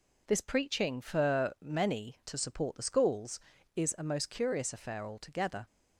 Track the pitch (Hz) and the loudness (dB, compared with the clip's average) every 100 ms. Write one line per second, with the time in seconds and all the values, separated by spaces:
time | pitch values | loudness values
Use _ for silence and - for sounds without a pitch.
0 | _ _ - 208 - 262 277 - 180 127 | _ _ 0 0 2 0 0 0 0 0
1 | - 165 147 135 131 - 143 156 202 120 | 0 4 4 4 2 -2 -4 2 2 2
2 | 110 - - 139 - - 143 - - 269 | -4 -14 -10 -6 -6 -2 -4 -2 2 6
3 | 233 107 120 - - _ _ - 160 - | 6 4 -6 -12 -14 _ _ -2 -2 -2
4 | 156 147 - - 240 170 123 - - 110 | -4 -2 -4 -2 -2 0 -4 -8 -8 -6
5 | 107 107 - 165 196 101 107 _ _ | -6 -10 -10 -4 -4 -4 -12 _ _